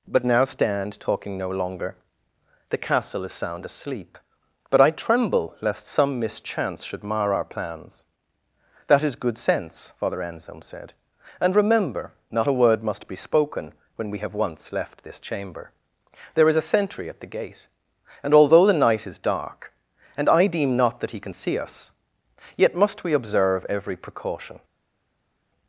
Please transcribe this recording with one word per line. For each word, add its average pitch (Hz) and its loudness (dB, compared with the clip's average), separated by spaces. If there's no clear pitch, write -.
But 123 0
now 123 4
stand 104 -2
talking 101 -4
no 95 -4
longer; 92 -4
the - -2
castle 117 -2
is 92 -8
sound 87 -8
asleep, 110 -10
but 135 6
I 143 8
tremble 151 0
lest 107 -2
some 139 0
mischance 110 -6
should 98 -10
mar 104 -2
our 92 0
plans." 85 -12
"That 139 6
is 135 -2
good 117 -2
sense," - -2
Father 90 -2
Anselm 82 -10
said; 85 -16
"and 180 2
remember, 196 0
not 113 2
a 143 2
word 113 4
must 107 -4
be 95 -8
spoken 120 -2
when 107 -4
we 101 -6
have 98 -8
once 98 -4
left - -6
this - -14
chamber. 98 -10
There 160 6
is 156 4
a 156 0
sentry 196 0
at - -12
the 95 -14
gate; 107 -10
and 143 2
although 151 10
the 190 4
night 117 2
is 90 -10
dark, - -6
and 120 0
I 165 6
deem 151 0
not 120 2
that - -4
he 107 -8
can 98 -10
see 135 -4
us, - -8
yet 180 4
must 196 0
we 170 0
observe 101 2
every 101 -4
precaution." - -10